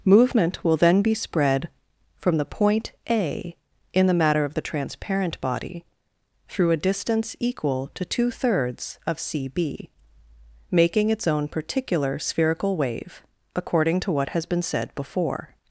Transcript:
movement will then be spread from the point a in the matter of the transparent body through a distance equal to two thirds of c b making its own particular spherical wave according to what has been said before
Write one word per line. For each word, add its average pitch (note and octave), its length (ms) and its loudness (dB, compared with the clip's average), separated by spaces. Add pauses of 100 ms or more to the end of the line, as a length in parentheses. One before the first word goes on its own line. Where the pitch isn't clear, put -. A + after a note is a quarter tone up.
movement G3+ 580 4
will D#3+ 140 2
then F3+ 260 4
be A3 100 2
spread C#3 560 0 (500)
from E3 180 2
the D3 80 0
point G#3+ 460 0 (180)
a E3+ 460 -2 (380)
in F#3 140 4
the F#3 80 4
matter D#3 300 4
of D3 100 -6
the D#3 60 -2
transparent E3 800 -4
body C3 420 -6 (640)
through E3+ 240 2
a E3 60 2
distance G#3 640 -2
equal C#3+ 540 -2
to - 100 -8
two A#3+ 260 -2
thirds D#3+ 800 -2
of E3 120 -2
c C3+ 280 -6
b D3 420 -4 (840)
making F3+ 380 2
its A3 180 -2
own D3+ 200 0
particular D3+ 680 -2
spherical E3 580 -2
wave C#3 460 -6 (340)
according E3 440 0
to F#3 120 -4
what C#3 180 -2
has E3 160 -4
been F3 160 -2
said A#2+ 340 -4
before - 560 -4 (180)